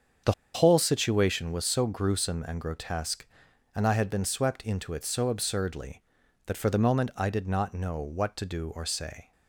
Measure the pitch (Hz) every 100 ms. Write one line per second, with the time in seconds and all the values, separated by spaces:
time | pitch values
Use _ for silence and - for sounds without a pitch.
0 | _ _ - 101 _ - 165 170 - 143
1 | - 104 98 - 85 85 - - 123 101
2 | 98 98 - 85 80 85 80 80 - 85
3 | 80 - - - _ _ _ 107 110 107
4 | 101 104 92 - 135 - 113 95 - 78
5 | - - 123 107 - 104 95 76 67 -
6 | _ _ _ _ - 98 107 104 117 131
7 | 127 - 98 104 92 95 101 90 92 80
8 | 73 82 104 - 95 85 80 82 82 -
9 | 78 - - _